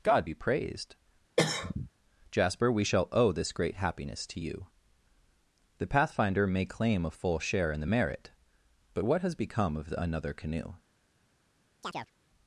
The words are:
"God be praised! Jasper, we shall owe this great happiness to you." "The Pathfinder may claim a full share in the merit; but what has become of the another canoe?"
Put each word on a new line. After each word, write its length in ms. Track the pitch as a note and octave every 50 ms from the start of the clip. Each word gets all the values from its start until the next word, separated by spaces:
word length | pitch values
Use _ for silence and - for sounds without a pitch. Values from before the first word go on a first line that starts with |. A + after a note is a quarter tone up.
| _
"God 220 | - D3+ B2
be 100 | E2+ E2
praised! 600 | D#2 _ - - B2+ D#3 - - - - - _ - _ _ _ _ _ _ _ _ - - - - - - F2+ - - - - _ _ _ _ _ _ - -
Jasper, 420 | - G#2+ F#2 F2+ - - A#2+ B2
we 120 | A#2+ G#2+ G2+
shall 260 | - - G2 F2 -
owe 200 | - A2 B2 G#2
this 200 | E2 D#2+ E2 -
great 240 | - - F2 D#2+ -
happiness 500 | F#2+ F#2+ F2 - - C#2+ C#2+ - - - -
to 120 | - F#2+
you." 300 | F2 D#2 - F2+ F#2 - _ _ _ _ _ _ _ _ _ _ _ _ _ _ _ _ _ _ _ _ _ _
"The 100 | G2+ F#2+
Pathfinder 580 | - C#3+ D3+ D#3 - - A2 G2 F#2 G2 G2+
may 180 | F#2+ F#2 F#2+ F#2
claim 400 | - - - A2+ A2+ A2 F2+ E2+
a 60 | D#2+
full 300 | - - - F#2 E2+ D#2
share 320 | - - - G2 F2 D#2
in 80 | D2+ D2+
the 100 | D2+ D#2
merit; 440 | G#2+ B2 G#2 C#2+ - - _ - _ _ _ _ _ _ _ _ _ _ _ _
but 140 | _ - F#2
what 160 | A2+ D3+ F3+
has 120 | F3+ F#3 E3
become 440 | - A2 F#2 - - G#2 E2+ D2+ D#2
of 100 | D2+ D#2
the 100 | D#2 -
another 360 | E2+ E2 D#2+ D#2+ D2+ D2 C#2
canoe?" 400 | - - D#2 D#2 D#2+ - - F2 - _ _ _ _ _ _ _ _ _ _ _ _ _ _ _ _ _ _ _ _ - F3 - C#3+ A2+ _ _ _ _ _ _ _ _